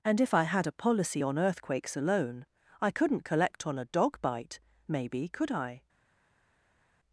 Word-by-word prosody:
And 215 +1 +3
if 260 -1 +3
I 165 - +7
had 180 +2 +1
a 155 - -1
policy 185 -8 +1
on 140 +1 0
earthquakes 170 -8 -1
alone, 140 -6 0 0.4
I 210 -1 +3
couldn't 275 - +1
collect 165 0 +1
on 145 -3 -2
a 125 - -5
dog 205 - +1
bite, 120 -1 -4 0.3
maybe 130 -1 -3
could 305 - -3
I? 125 - -4
165 Hz, 160 wpm, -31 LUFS, 135-205 Hz, 0.4 s, I